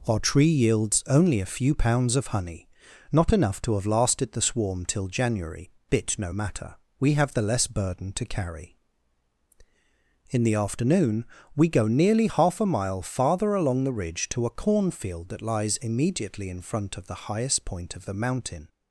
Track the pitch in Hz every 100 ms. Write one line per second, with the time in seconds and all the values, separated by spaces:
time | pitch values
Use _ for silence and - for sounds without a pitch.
0 | - 107 - 139 156 151 113 110 107 -
1 | - 135 185 113 92 - 127 151 117 120
2 | 123 131 - 104 87 80 - _ - -
3 | - 143 165 214 113 - - 101 101 107
4 | 123 - 127 117 - 120 101 92 85 104
5 | 95 107 123 107 82 82 - _ _ 120
6 | - - 90 95 104 - 82 - _ _
7 | 135 147 143 - 104 120 - - 98 90
8 | 95 - 117 - 87 80 - _ _ _
9 | _ _ _ _ _ _ - _ _ _
10 | _ _ _ 123 113 107 104 - 120 185
11 | 135 107 - - - 139 165 139 110 123
12 | 185 220 214 - 175 - 208 123 95 95
13 | - - 127 180 214 202 147 127 135 117
14 | 85 82 - - 117 - - 208 185 -
15 | 98 87 87 113 110 110 107 101 113 113
16 | 170 180 98 - 95 90 - 110 98 -
17 | - - - 107 127 - - 90 90 92
18 | 95 98 123 127 - 82 73 _ _